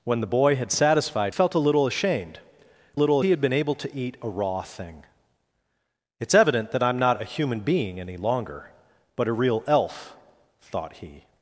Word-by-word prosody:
When 120 -1 -1
the 110 - -4
boy 140 +4 +3
had 125 -3 -5
satisfied 145 -9 +2
felt 180 - +1
a 170 - +2
little 145 -1 +3
ashamed 125 - -2 0.5
little 145 -1 +3
he 190 - +2
had 180 - +3
been 140 -2 +1
able 145 +2 0
to - - -9
eat 125 -2 -7
a 115 - -6
raw 95 -3 -4
thing. 85 -7 -15 1.1
"It's - - -1
evident 110 -2 +5
that 130 -1 -1
I'm 125 0 +1
not 125 -1 +2
a - - -6
human 130 -8 -4
being 100 - -2
any 90 0 -11
longer, 120 +5 -4 0.5
but 120 -2 -1
a - - 0
real 115 -1 0
elf," 150 0 0 0.4
thought - - -9
he. 75 -1 -19
125 Hz, 185 wpm, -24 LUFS, 110-145 Hz, 1.1 s, evident